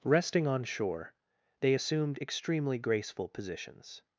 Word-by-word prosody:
Resting 165 +2 +5
on 130 -2 +1
shore, 115 - -3 0.5
they 135 0 +5
assumed 150 +1 +1
extremely 145 -6 -1
graceful 110 -2 -1
positions. - - -10
140 Hz, 115 wpm, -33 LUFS, 130-155 Hz, 0.5 s, Resting